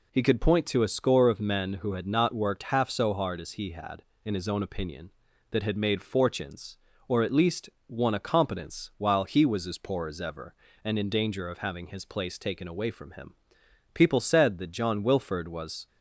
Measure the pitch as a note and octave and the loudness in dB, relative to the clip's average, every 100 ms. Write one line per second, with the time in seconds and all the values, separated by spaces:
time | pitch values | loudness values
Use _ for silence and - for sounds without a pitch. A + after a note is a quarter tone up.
0 | _ C3 B2+ A#2+ D#3 E3+ - C3 A2 - | _ 2 4 4 6 4 2 0 2 0
1 | - C3 B2 G2+ G#2 G2+ F#2+ F#2+ G#2 F#2 | 4 6 6 4 -2 -2 -2 -4 -4 -4
2 | F#2 A2 A#2 A#2 G#2 G2 - C3+ C3 - | -2 0 0 0 -2 -2 -2 0 0 0
3 | A2+ G2 F#2+ F2 E2 - G2 E2+ D#2 D#2+ | 0 0 -2 -4 -10 -8 -8 -8 -12 -14
4 | _ _ A2 G2 F2+ G#2 G2 - F#2 C#2 | _ _ -4 -4 -2 -2 -2 -4 -6 -8
5 | F2 _ _ _ _ A2+ G#2 G2+ G#2 G2 | -18 _ _ _ _ -2 -2 0 0 0
6 | - C3 B2+ - C#2+ - - - _ _ | 0 2 2 0 -10 -12 -16 -18 _ _
7 | - A#2+ A2+ C#3 F3 - - _ _ A#2 | -2 0 2 4 2 0 -10 _ _ 0
8 | A#2+ G#2 - E3 D3+ F#2 - - - _ | 0 0 2 2 2 -2 -8 -12 -14 _
9 | G#2 G2 F#2+ C#3+ D3+ G#2 F2 E2+ - F#2+ | 2 2 4 4 4 2 -4 -10 -6 -4
10 | D#2+ E2 E2+ D2 B1 _ _ _ A2 G#2+ | -4 -6 -8 -8 -16 _ _ _ -4 -2
11 | G2+ A2 A2 G2 F2 F2 G2+ F2 F2 G2 | 0 0 0 -4 -8 -6 -8 -8 -12 -12
12 | - - F2+ - G#2 F#2 F2 E2+ A2+ - | -8 -6 -6 -6 -8 -6 -8 -6 -6 -6
13 | D#2 - C#2+ _ _ _ _ _ _ - | -16 -16 -18 _ _ _ _ _ _ 4
14 | E3 B2+ - E3 C#3 F2+ F2+ E2+ A#2 G#2 | 4 6 4 4 4 2 -8 -2 -2 0
15 | G#2 C3+ - F2+ E2+ E2 D#2+ - - _ | 2 2 2 -6 -4 -8 -8 -10 -14 _